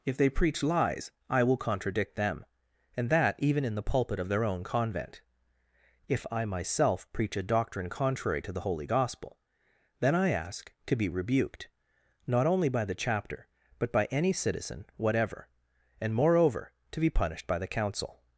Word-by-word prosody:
If 135 -1 -2
they 140 -2 +6
preach 155 +2 0
lies 165 +3 +1 0.2
I 130 -1 +4
will 130 +2 +4
contradict 100 -2 -2
them, 105 -2 -2 0.5
and 120 -1 -1
that 160 0 +5
even 145 0 +2
in 115 -4 -2
the 105 - -4
pulpit 120 -6 0
of 90 +1 -4
their 100 +3 +1
own 95 -5 -2
convent. 115 -5 -3 0.9
If - - -1
I 115 0 -1
myself 95 -5 0
preach 110 -3 -2
a 100 - -1
doctrine 110 -3 0
contrary 135 +6 -1
to 100 - -8
the 90 0 -6
Holy 85 -7 -3
Gospel, - - -1 0.6
then 130 +5 +4
I 185 +2 +4
ask - - -4
to - - +2
be 105 -4 0
rebuked, 125 +10 -1 0.6
not 125 +2 +3
only 175 -2 +4
by 125 -4 0
the 95 -3 -4
chapter, - - -3 0.3
but - - -2
by 105 - +4
any 160 +8 +2
citizen - - -3
whatever, 110 0 0 0.5
and 110 0 -2
moreover, 160 +2 +4 0.2
to - - -5
be 160 0 +4
punished - - -3
by - - 0
the - - -6
Council." 105 - -3
115 Hz, 175 wpm, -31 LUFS, 105-140 Hz, 0.9 s, they